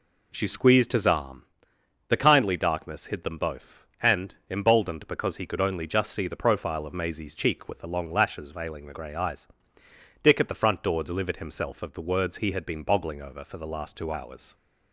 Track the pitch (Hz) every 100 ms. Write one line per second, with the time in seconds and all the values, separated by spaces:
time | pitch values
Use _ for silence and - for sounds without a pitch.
0 | _ _ _ - 101 - 127 127 117 120
1 | 98 80 67 65 _ _ _ _ _ _
2 | _ 117 151 147 104 90 87 78 - 76
3 | - 95 - 82 85 65 - - _ _
4 | 120 92 95 - _ 98 101 117 95 80
5 | - 90 101 - 90 85 98 92 82 110
6 | 104 - 92 - 120 104 87 78 76 87
7 | 85 80 76 - 104 92 - - 85 87
8 | 82 87 104 - 71 80 82 78 73 73
9 | 78 78 90 69 - _ _ _ _ -
10 | - _ - - 131 104 110 95 101 82
11 | 76 90 90 - 80 - 73 - 80 -
12 | 82 92 90 - 104 92 85 80 76 101
13 | 82 73 69 67 71 82 78 78 76 -
14 | 82 76 62 64 - - _ _ _